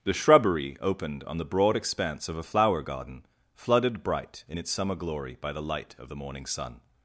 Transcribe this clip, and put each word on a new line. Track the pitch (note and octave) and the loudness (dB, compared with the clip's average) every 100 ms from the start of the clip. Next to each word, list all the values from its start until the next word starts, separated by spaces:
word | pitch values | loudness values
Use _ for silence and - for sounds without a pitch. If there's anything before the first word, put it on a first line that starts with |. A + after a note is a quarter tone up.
The | G2 | -2
shrubbery | F#2 - D3+ A2 E2 C#2 C2+ | 2 8 8 8 0 -2 -4
opened | F#2+ F#2 D#2 C#2+ | -2 -2 -4 -8
on | - E2 | -6 -6
the | |
broad | C#2+ F#2 G#2 A2 | -2 4 4 4
expanse | - - F2 D2 - | -4 -4 -4 -4 -8
of | D#2+ | -8
a | |
flower | E2 G#2+ A2 E2 | -2 2 2 2
garden, | C#2+ C2+ B1+ B1+ _ _ _ | -4 -8 -10 -16 _ _ _
flooded | _ - A#2+ B2 G#2 | _ 2 4 4 -2
bright | F#2+ D2+ C#2 - - | -2 -2 -4 -18 -10
in | E2+ | -8
its | - | -6
summer | - G2 | -4 -2
glory | F2+ E2+ D2 C2+ B1+ | -2 -4 -4 -6 -8
by | C#2+ | -8
the | D2 | -6
light | D2+ D2+ - - | -6 -6 -8 -18
of | B1+ | -12
the | C#2+ | -10
morning | C#2 C2+ C2+ | -10 -10 -8
sun. | - C2 A#1+ _ _ | -8 -8 -12 _ _